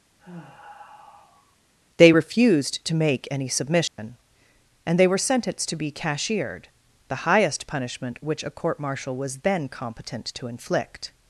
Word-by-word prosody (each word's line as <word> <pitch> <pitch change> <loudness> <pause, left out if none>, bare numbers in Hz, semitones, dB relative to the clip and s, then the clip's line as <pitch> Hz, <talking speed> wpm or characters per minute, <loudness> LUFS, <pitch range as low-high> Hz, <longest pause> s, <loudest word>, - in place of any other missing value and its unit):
They 170 -1 +12
refused 165 - +3
to 165 - -1
make 155 -5 0
any 135 -2 -5
submission; 125 -7 -1 0.7
and 165 +1 +1
they 185 0 +7
were 195 +1 +1
sentenced 205 -2 0
to 175 - -6
be 150 -1 -5
cashiered, 160 +7 -4 0.4
the 135 +3 -7
highest 180 -6 +3
punishment 125 -1 -7
which 155 0 -5
a 145 - -7
court 165 +2 -4
martial 135 -2 -6
was 135 0 -7
then 185 -2 -1
competent 120 -2 -11
to 125 - -9
inflict. 120 0 -6
150 Hz, 135 wpm, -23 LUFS, 130-175 Hz, 0.7 s, They